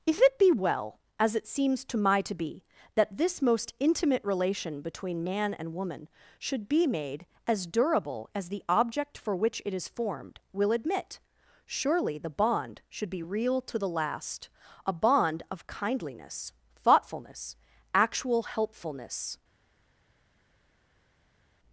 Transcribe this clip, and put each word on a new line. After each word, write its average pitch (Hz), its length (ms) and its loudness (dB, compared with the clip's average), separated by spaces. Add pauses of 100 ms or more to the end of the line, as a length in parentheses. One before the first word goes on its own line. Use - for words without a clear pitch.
If 320 160 0
it 523 180 6
be 381 120 8
well, 147 480 0 (200)
as 214 160 2
it 214 120 -2
seems 269 380 0
to - 120 -4
my 202 240 4
to 202 120 -6
be, 165 300 -6 (320)
that 202 220 2
this 339 240 0
most 233 380 2
intimate 294 440 2
relation 180 560 -2
between 170 440 -6
man 202 300 -2
and 165 200 -8
woman 170 340 -6 (300)
should 214 300 -6
be 320 200 4
made 151 380 -2 (200)
as 202 200 2
durable 170 680 0
as 190 140 -4
the 190 220 -6
object 233 480 0
for 202 180 -2
which 214 300 0
it 190 80 -2
is 185 140 -6
formed 147 520 -6 (140)
will 202 180 2
admit, 247 480 -4 (460)
surely 262 520 0
the 160 120 -6
bond 156 580 -2
should - 220 -6
be 175 120 -6
real 226 440 0
to - 160 -6
the 190 100 0
last, 156 600 -4 (360)
a 190 80 0
bond 175 580 2
of - 160 -8
kindliness, 151 880 -6 (300)
thoughtfulness, - 720 2 (380)
actual 233 480 2
helpfulness. - 960 -6 (2250)